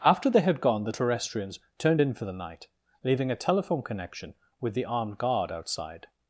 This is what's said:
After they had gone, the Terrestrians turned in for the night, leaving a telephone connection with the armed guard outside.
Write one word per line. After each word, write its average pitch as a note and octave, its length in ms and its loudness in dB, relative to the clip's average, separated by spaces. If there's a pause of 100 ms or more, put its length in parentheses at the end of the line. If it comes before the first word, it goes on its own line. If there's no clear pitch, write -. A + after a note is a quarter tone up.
After F#3+ 280 4
they A3+ 100 6
had E3 200 2
gone, B2 220 4
the A2 100 -2
Terrestrians A#2 680 -2 (180)
turned D#3+ 240 4
in C#3 140 4
for A2 140 -6
the F#2+ 60 -6
night, E2+ 360 -12 (340)
leaving C3 280 0
a A#2 60 -2
telephone F3+ 460 0
connection - 520 -10 (260)
with A#2 140 -4
the B2 100 -2
armed A2+ 320 -4
guard A#2 340 0
outside. E2 580 -8 (220)